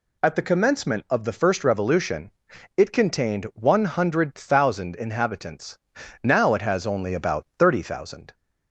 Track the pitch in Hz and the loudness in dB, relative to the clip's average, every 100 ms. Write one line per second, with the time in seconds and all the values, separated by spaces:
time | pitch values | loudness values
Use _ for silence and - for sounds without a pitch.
0 | _ _ 160 165 - 180 233 285 - 107 | _ _ 0 0 0 2 2 0 -2 -4
1 | - 120 113 - 175 185 139 107 104 175 | -2 -4 -2 0 0 2 0 0 2 0
2 | - 82 90 _ _ - - - 208 - | 0 -6 -8 _ _ -20 -6 2 2 4
3 | 202 - 117 104 - - 117 202 208 170 | 0 0 -2 -2 -6 -2 2 2 0 0
4 | 175 160 156 - - 139 139 98 87 87 | 0 0 -2 -4 0 2 2 0 -8 -8
5 | 113 110 120 101 87 76 - - _ - | -8 -2 -4 -4 -12 -14 -18 -20 _ -20
6 | - - 117 175 202 104 107 95 104 101 | -20 -6 0 2 2 0 0 -2 -2 -4
7 | 92 90 87 78 - _ 180 117 - 67 | -4 -4 -2 -4 -6 _ 2 2 -6 -10
8 | - - - _ _ _ _ | -10 -18 -20 _ _ _ _